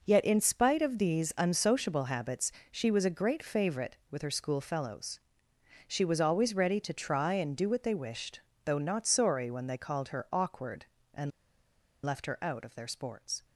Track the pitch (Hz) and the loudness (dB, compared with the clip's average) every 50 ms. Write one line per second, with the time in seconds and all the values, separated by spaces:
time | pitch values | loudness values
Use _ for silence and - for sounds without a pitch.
0 | _ - 208 202 - - 214 214 - - - - 240 254 294 320 311 277 254 208 | _ 6 6 6 6 6 2 4 4 2 2 4 4 4 4 2 0 0 2 2
1 | 208 175 160 160 160 156 - - 175 175 175 - - 214 240 269 - 208 151 143 | 2 2 2 2 0 -2 0 0 2 2 2 2 4 2 2 2 0 -2 -2 -2
2 | 135 123 135 120 110 127 127 - - - - - - _ - - - 226 208 202 | -2 -2 -4 -4 -4 -6 -4 -4 -4 -6 -6 -10 -20 _ -6 0 0 2 2 4
3 | 185 190 165 - 185 220 294 320 - - - 220 202 180 147 127 123 - - _ | 2 2 0 0 0 0 0 -2 -6 -4 0 0 0 0 0 -2 -6 -6 -8 _
4 | _ _ - 147 - 143 - - - - 147 139 - - 165 160 139 117 101 - | _ _ -8 -6 -4 -4 -4 -4 -2 -2 -2 -2 -2 -2 -4 -4 -2 -4 -8 -8
5 | - - - - _ _ _ _ _ _ _ _ _ _ - - - _ - - | -10 -12 -12 -12 _ _ _ _ _ _ _ _ _ _ -20 -20 -12 _ 0 0
6 | 190 165 165 156 165 156 165 190 240 240 208 190 185 180 196 208 - - 156 - | 2 2 4 4 4 4 4 4 2 2 2 2 2 2 2 0 -2 -4 -8 -8
7 | - - 151 139 147 170 196 196 165 147 139 127 185 208 233 240 - 233 214 170 | -2 -2 0 2 2 2 0 0 0 -2 -2 -2 0 0 0 0 0 -2 -2 -2
8 | 135 113 113 - - - - - _ _ _ _ _ 156 147 147 143 160 196 226 | -4 -6 -8 -8 -10 -12 -14 -18 _ _ _ _ _ -2 -2 0 0 -2 -2 -2
9 | - - - - 240 196 147 131 123 120 120 123 127 131 127 123 - - 147 139 | 2 2 4 4 6 4 2 2 -2 -4 -4 -6 -4 -4 -6 -6 -4 -4 -2 -2
10 | 135 - - 131 - _ - 185 185 170 - - 131 120 104 - - _ _ _ | -2 -4 -6 -6 -4 _ 0 0 0 -2 -4 -8 -8 -8 -8 -10 -14 _ _ _
11 | _ _ - - 147 143 - _ _ _ _ _ _ _ _ _ _ _ _ _ | _ _ -8 -6 -6 -6 -6 _ _ _ _ _ _ _ _ _ _ _ _ _
12 | - 143 139 - - 151 127 - - 175 139 113 113 120 - - 117 120 - _ | -4 -4 -4 -4 -4 -8 -6 -4 -4 -6 -6 -6 -10 -12 -12 -12 -10 -10 -8 _
13 | 143 123 107 - _ - - - _ _ _ | -8 -10 -10 -12 _ -10 -10 -10 _ _ _